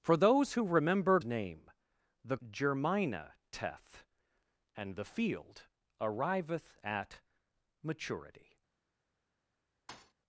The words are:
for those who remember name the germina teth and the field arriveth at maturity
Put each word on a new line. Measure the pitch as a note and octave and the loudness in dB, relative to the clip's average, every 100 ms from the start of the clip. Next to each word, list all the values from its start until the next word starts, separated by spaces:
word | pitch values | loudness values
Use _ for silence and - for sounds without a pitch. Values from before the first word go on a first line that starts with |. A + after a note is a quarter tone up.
for | - D#3+ | 4 6
those | G3 C4+ C#4+ | 8 6 4
who | A#3+ | 0
remember | G#3 E3+ D3+ G3 F3+ F#3+ | 2 4 4 2 4 4
name | A2+ A#2 F#2+ D#2 - _ _ _ _ _ | 2 -4 -4 -10 -18 _ _ _ _ _
the | A#2 C3+ | -6 -6
germina | A#2+ G#2 C#3+ C3+ D3+ G3+ F3 F#2 D2 - _ | -6 -2 0 0 0 0 -2 -4 -10 -20 _
teth | - G2 C#2+ _ - _ _ _ _ _ _ _ - | -8 -8 -8 _ -20 _ _ _ _ _ _ _ -10
and | G2 F#2+ | -8 -8
the | |
field | G2+ - A3+ F#2 - - - _ _ _ | -8 -4 -2 -4 -10 -20 -20 _ _ _
arriveth | A2 G#2+ D3+ F#3+ D#3+ E3 - - | -4 -2 -2 -2 -4 -8 -8 -10
at | G#2 G#2 F#2+ - _ _ _ _ _ _ | -4 -4 -6 -14 _ _ _ _ _ _
maturity | D3+ D#3 - F#2+ D2 - _ _ _ _ _ _ _ _ _ _ _ _ _ _ - - - _ | -8 -8 -8 -8 -10 -20 _ _ _ _ _ _ _ _ _ _ _ _ _ _ -20 -20 -20 _